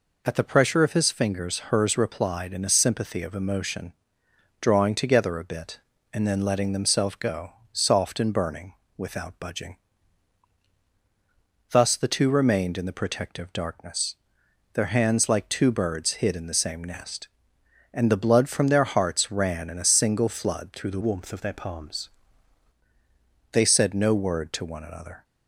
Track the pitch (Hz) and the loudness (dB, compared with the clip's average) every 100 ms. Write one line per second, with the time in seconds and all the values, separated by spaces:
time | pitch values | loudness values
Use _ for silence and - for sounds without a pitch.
0 | _ _ - - - 143 127 165 156 175 | _ _ -2 -2 2 4 4 4 2 2
1 | - - 110 92 87 - - 110 107 - | 0 0 -2 -2 -6 -8 0 2 2 2
2 | 107 - 98 87 92 92 98 - 127 113 | -2 0 -4 -2 -8 -6 0 2 2 0
3 | 104 90 85 98 95 98 90 90 85 _ | -6 -6 -6 -4 -2 -2 -4 -8 -12 _
4 | _ _ _ _ _ _ 123 101 101 107 | _ _ _ _ _ _ 4 4 4 0
5 | 127 123 101 85 87 82 82 - _ _ | 4 4 4 -6 -8 -12 -12 -18 _ _
6 | _ 107 104 98 101 98 101 98 98 - | _ -2 0 0 0 0 -2 0 0 0
7 | 98 - 113 82 85 _ _ - - 101 | 0 -2 -6 -6 -12 _ _ -4 2 4
8 | 92 - 110 104 85 78 92 - _ - | 2 -2 0 0 -2 -4 -16 -20 _ -12
9 | 92 95 85 - 90 87 87 87 _ _ | -8 -8 -10 -12 -12 -10 -12 -16 _ _
10 | _ _ _ _ _ _ _ _ _ _ | _ _ _ _ _ _ _ _ _ _
11 | _ _ _ _ _ _ _ 123 120 - | _ _ _ _ _ _ _ 4 4 2
12 | 127 - 135 139 131 98 90 87 92 - | -2 2 2 4 4 4 0 -4 -6 -6
13 | 101 - 90 - 87 - 85 - 87 - | -6 -6 -8 -10 -10 -6 -6 -8 -12 -6
14 | - - _ _ _ _ _ - 104 120 | -6 -8 _ _ _ _ _ -2 0 2
15 | 110 113 - 107 - - 135 113 90 80 | 2 2 2 0 0 2 2 2 -2 -2
16 | - - 110 85 82 85 87 82 87 87 | -6 -2 -2 -2 -4 -2 -2 -6 -10 -12
17 | - - - _ _ _ _ _ _ 127 | -12 -14 -16 _ _ _ _ _ _ 0
18 | 120 101 113 117 135 - 139 143 135 - | 2 4 6 6 6 0 2 4 4 2
19 | 90 - - 101 95 85 85 87 90 - | 0 -2 -2 0 0 -2 -6 -4 2 2
20 | 113 107 113 - 95 80 85 - 104 95 | 2 2 0 0 -4 -4 -10 -8 -6 -2
21 | 110 95 - 98 104 - 98 85 78 - | -2 -4 -8 -8 -8 -8 -10 -10 -10 -12
22 | - _ _ _ _ _ _ _ _ _ | -12 _ _ _ _ _ _ _ _ _
23 | _ _ _ _ _ 117 107 - 101 98 | _ _ _ _ _ 2 4 4 2 2
24 | 104 107 95 82 78 - 85 78 80 85 | 2 2 0 -2 -4 -8 -8 -10 -12 -14
25 | 85 87 _ _ | -16 -18 _ _